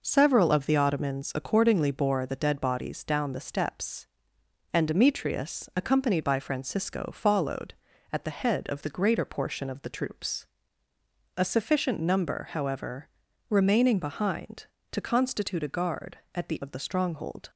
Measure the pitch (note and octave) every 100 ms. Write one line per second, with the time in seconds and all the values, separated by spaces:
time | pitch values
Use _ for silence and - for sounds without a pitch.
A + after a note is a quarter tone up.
0 | - - C#4+ B3+ F3 D3+ C#3+ D3+ C#3+ C3+
1 | C#3+ C3+ D3 D3+ - A3 A3+ G3+ D3 C3+
2 | C#3 C3+ C3 C3+ D3 C#3+ C3 B2+ B2+ -
3 | - D3 C#3+ F#3+ - - F3 - - -
4 | - _ _ _ _ _ _ E3+ D#3 D#3+
5 | C4+ - C#3+ - D#3 - - - - C4+
6 | B3+ F3 D3 C3+ - C3 C3+ G3 - -
7 | - - G#3 G#3 D3 G1+ G1+ - _ _
8 | _ D3+ - - B3 E3+ - C#3+ - -
9 | G3+ A3+ D3 - C3+ - C3+ C3 - -
10 | - - - - - _ _ _ _ _
11 | _ _ _ - F#3 A3+ - D4+ - -
12 | E3 F#3+ D#3+ - - E3 C#3 C3+ B2 B2+
13 | - _ _ _ _ G#3 F#3+ G#3+ B3+ G3+
14 | D3 - G#3 D#3+ - - - _ _ -
15 | - A#3+ B3+ - G3 E3+ D3+ - F3+ D3
16 | - - _ - - E3 C#3+ - - F#3
17 | F3+ D3 - - -